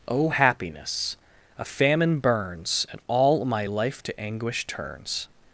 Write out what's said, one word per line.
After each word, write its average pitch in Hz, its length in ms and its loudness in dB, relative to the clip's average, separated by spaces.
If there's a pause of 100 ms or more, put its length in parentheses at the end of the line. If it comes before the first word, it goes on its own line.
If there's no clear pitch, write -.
O 147 220 2
Happiness! 120 880 0 (420)
A 117 60 -6
famine 156 520 4
burns, 104 720 0
And - 160 -14
all 131 380 4
my 107 220 0
life 107 380 -2
to - 180 -6
anguish 110 460 -4
turns - 640 -8 (240)